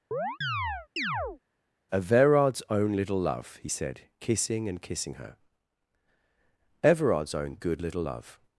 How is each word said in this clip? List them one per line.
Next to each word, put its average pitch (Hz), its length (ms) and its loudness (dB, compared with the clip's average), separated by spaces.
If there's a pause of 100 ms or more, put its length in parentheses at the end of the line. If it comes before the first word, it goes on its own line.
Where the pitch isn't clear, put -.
(1900)
Everard's 127 760 4
own 104 220 2
little 98 280 0
love,' 69 420 -4
he - 60 -10
said, - 360 -6 (180)
kissing 110 480 -2
and 90 140 -6
kissing 73 320 -8
her.' 62 240 -14 (1500)
Everard's 131 520 4
own 71 200 -4
good 80 260 -2
little 85 220 -4
love.' 64 380 -8 (200)